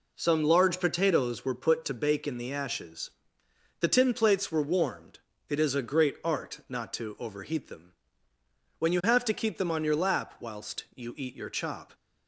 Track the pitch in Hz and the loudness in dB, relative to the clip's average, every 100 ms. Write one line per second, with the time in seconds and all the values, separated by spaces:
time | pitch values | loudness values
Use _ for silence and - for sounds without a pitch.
0 | _ - - 160 151 170 185 - 175 - | _ -2 0 2 4 6 4 2 -2 2
1 | 196 165 123 113 135 127 160 160 - 120 | 2 2 0 -4 -4 0 2 2 0 -2
2 | 147 151 147 123 120 143 139 - 85 80 | 0 0 -2 -6 -6 -6 -4 -6 -10 -12
3 | - _ _ _ _ _ _ _ 160 254 | -14 _ _ _ _ _ _ _ 2 4
4 | 262 - 220 196 - 160 143 180 143 85 | 4 4 4 2 2 -2 2 2 0 -2
5 | 82 - _ _ _ 143 151 139 117 151 | -18 -20 _ _ _ 0 2 0 0 2
6 | 156 - 170 135 - - - 127 113 - | 2 2 -4 -4 -6 -16 -8 -8 -6 -6
7 | 110 104 117 98 95 156 - 82 87 _ | -8 -6 -10 -10 -6 -6 -6 -16 -16 _
8 | _ _ _ _ _ _ _ _ 165 180 | _ _ _ _ _ _ _ _ 0 2
9 | 196 240 240 214 220 175 175 160 156 151 | 4 2 2 -2 -2 -2 -2 0 0 0
10 | 185 160 113 - 117 107 - - - - | 0 -2 -4 -10 -10 -10 -10 -12 -12 -12
11 | 120 - 127 120 107 - 160 101 78 - | -10 -8 -10 -8 -8 -6 -6 -8 -14 -20
12 | _ _ | _ _